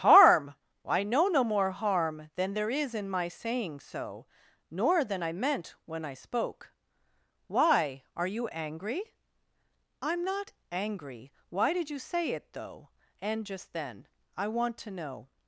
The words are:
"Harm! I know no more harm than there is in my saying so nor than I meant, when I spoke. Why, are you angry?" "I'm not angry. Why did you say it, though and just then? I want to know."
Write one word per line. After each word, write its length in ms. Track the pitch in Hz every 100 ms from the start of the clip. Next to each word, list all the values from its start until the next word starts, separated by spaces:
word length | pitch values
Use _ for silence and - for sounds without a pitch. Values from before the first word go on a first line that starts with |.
"Harm! 540 | 196 339 302 170 143 - _ _
I 200 | - 170
know 240 | 202 247 381
no 160 | 330
more 260 | 233 208 190
harm 640 | 185 214 185 160 156 156
than 200 | - 190
there 160 | 202 214
is 240 | 277 277
in 120 | 214 196
my 200 | 190 175
saying 540 | - 226 247 190 143
so 440 | - 151 113 104 - _ _ _ _
nor 320 | 170 240 359
than 180 | 220 185
I 100 | 165
meant, 440 | 170 262 262 - -
when 180 | - 160
I 100 | 156
spoke. 560 | 131 - 240 165 - - _ _ _ _ _ _ _
Why, 560 | _ 208 330 226 147 135 _
are 100 | -
you 220 | 185 214 240
angry?" 680 | 165 156 160 196 302 440 _ _ _ _ _ _ _ _ _
"I'm 220 | 285 349
not 300 | 359 392 403 _ _
angry. 600 | 180 214 202 143 120 131 _ _
Why 220 | 175 247
did 180 | 349 311
you 80 | 285
say 320 | - 349 320
it, 220 | 156 _
though 360 | 131 107 87 143 _ _ _
and 260 | 202 220
just 280 | 202 190 -
then? 340 | 170 139 113 147 _ _ -
I 100 | 208
want 300 | 226 240 233
to 120 | 214
know." 360 | 185 151 123 131 _